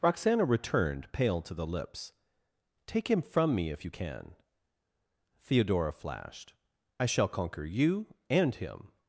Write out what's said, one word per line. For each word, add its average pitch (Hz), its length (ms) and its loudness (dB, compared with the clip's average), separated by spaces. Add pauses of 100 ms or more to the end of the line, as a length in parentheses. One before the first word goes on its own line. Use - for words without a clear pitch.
Roxana 220 440 2
returned, 101 680 0
pale 98 300 2
to - 120 -12
the 80 140 -4
lips. - 460 -8 (720)
"Take - 240 -2
him 202 120 4
from 160 320 2
me 85 160 0
if 73 160 -8
you 85 80 -6
can!" 64 460 -8 (1040)
Theodora 95 540 2
flashed. - 600 -12 (460)
"I 127 60 0
shall 117 220 2
conquer 87 360 -4
you 147 520 0 (140)
and 147 260 2
him!" 65 360 -12 (180)